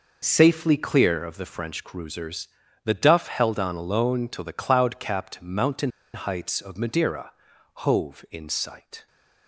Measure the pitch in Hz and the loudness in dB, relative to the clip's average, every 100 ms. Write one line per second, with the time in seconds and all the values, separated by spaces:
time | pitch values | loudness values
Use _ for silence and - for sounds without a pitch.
0 | _ _ - - 165 165 160 151 - 143 | _ _ -2 6 6 6 0 0 2 4
1 | 98 82 85 85 90 - 82 78 - 90 | 4 4 -4 -8 -10 -6 -8 -8 -10 -10
2 | 80 85 80 - - _ _ _ - 104 | -8 -8 -8 -10 -12 _ _ _ -4 4
3 | 147 170 - - 117 107 92 87 87 104 | 6 6 2 0 0 2 -2 -2 0 0
4 | 120 127 120 - 85 - - 127 127 - | 2 0 -4 -8 -10 -8 2 2 2 -2
5 | - 98 - - 87 95 127 135 131 _ | -4 -4 -6 -14 -6 0 0 0 -6 _
6 | _ 110 - 92 - - 98 90 117 160 | _ -8 -4 -4 -6 -8 -8 -6 -2 0
7 | 139 71 - _ _ _ _ - 143 113 | -2 -2 -10 _ _ _ _ -4 2 2
8 | 76 - - 85 78 - - - _ - | 0 -12 -14 -12 -8 -6 -6 -10 _ -20
9 | - _ _ _ | -20 _ _ _